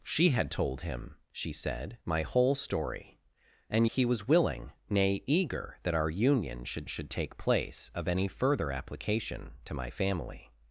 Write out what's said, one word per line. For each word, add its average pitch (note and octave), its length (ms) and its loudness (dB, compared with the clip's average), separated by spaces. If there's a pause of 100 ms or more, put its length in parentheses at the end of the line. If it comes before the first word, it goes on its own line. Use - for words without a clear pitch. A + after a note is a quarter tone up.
She E3+ 260 4
had G#2+ 220 2
told C2+ 300 0
him, B1 340 -6 (160)
she - 220 -4
said, C#2+ 520 -4
my D#2+ 180 2
whole B2+ 320 2
story, C#2 640 -4 (500)
and A2+ 200 4
he B2+ 160 2
was A2 220 0
willing, E2+ 440 2 (160)
nay G2 380 4
eager, C#3 560 0
that E2 120 0
our D#2+ 160 2
union F2 540 2
should - 240 -6
should - 240 -6
take - 280 -4
place - 560 -2
of E2+ 140 -4
any F#2 200 2
further G2+ 440 0
application C2+ 800 -4 (140)
to - 80 -6
my B1+ 160 -4
family. F2 600 -2 (180)